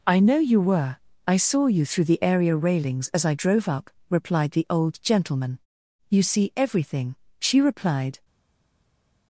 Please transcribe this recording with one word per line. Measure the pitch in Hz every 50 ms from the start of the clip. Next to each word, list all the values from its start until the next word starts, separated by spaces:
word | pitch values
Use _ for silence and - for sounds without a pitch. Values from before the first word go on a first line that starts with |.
| _
"I | 196 180 190
know | 196 220 269 311
you | 320 254 233 208
were, | 180 185 196 170 139 131 131 _ - - - _ _
I | - 185
saw | 190 - - - 277 285
you | 269 208 170 147
through | - - 190 165
the | 151 165 - -
area | 180 185 180 175 170 165
railings | 151 156 175 180 165 143 135 127 131 127 - -
as | 175 -
I | 160 147
drove | 147 - 185 196 226 208
up," | 180 143 131 - - _ - - _
replied | 180 165 _ - 180 160 151 147
the | - 160 160 _
old | 175 165 160 160 - -
gentleman. | - - 226 196 170 - 147 131 131 127 127 - _ _ _ _ _ _ _ _ _
"You | _ 202 196
see | 180 - - 214 202 - _
everything," | - 269 254 - 185 147 _ - 139 127 123 135 _ - - _
she | _ - - - 269
replied. | 277 294 226 - - 180 147 135 131 131 131 - _ _ _ _ _ _ _ _ _ _ _ _ _ _ _ _ _ _ _ _ _ _ _